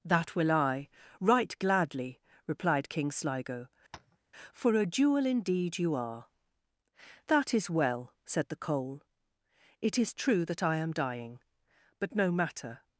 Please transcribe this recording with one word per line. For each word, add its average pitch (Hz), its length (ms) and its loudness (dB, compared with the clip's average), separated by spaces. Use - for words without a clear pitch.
"That 170 320 0
will 160 160 2
I, 143 380 2
right 220 400 4
gladly!" 156 600 0
replied 151 420 0
King 147 220 -2
Sligo, 127 560 -6
"for 226 220 2
a 214 100 4
jewel 277 400 2
indeed 180 540 0
you 165 160 0
are." 117 320 -6
"That 294 260 2
is 214 160 0
well!" 123 440 0
said - 260 -2
the - 120 -10
coal. 135 400 -4
"It 220 160 0
is 233 160 0
true 185 320 0
that - 160 -6
I 160 140 2
am 160 180 -2
dying; 123 460 -6
but 196 160 -4
no 190 160 2
matter. 156 500 -4